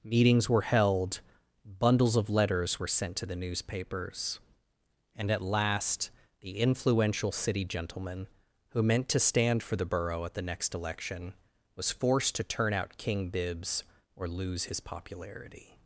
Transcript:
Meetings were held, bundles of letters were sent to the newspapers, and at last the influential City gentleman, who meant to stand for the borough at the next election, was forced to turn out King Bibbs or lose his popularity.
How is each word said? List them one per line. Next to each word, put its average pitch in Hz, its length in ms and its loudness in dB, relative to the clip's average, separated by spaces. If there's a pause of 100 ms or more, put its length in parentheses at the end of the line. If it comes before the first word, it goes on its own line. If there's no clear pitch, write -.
Meetings 120 460 6
were 113 140 4
held, 98 560 2 (440)
bundles 120 520 4
of 104 120 4
letters 98 540 2
were 92 80 -4
sent 87 300 -4
to 92 100 -6
the 90 80 -6
newspapers, 92 1040 -6 (760)
and 104 120 -2
at 98 140 0
last 104 680 -2 (300)
the 98 200 -8
influential 113 720 2
City 98 320 -2
gentleman, 92 640 -6 (400)
who 117 140 0
meant 117 260 2
to 139 100 0
stand 120 420 2
for - 140 -4
the 90 120 -2
borough 85 400 -2
at 82 100 -10
the 95 80 -4
next 87 320 -6
election, 85 580 -8 (420)
was - 160 -4
forced 131 440 0
to 113 80 -4
turn 107 320 -2
out - 240 -4
King 98 300 -2
Bibbs 87 560 -4 (300)
or 92 120 -6
lose 90 380 -4
his - 160 -8
popularity. - 920 -14 (120)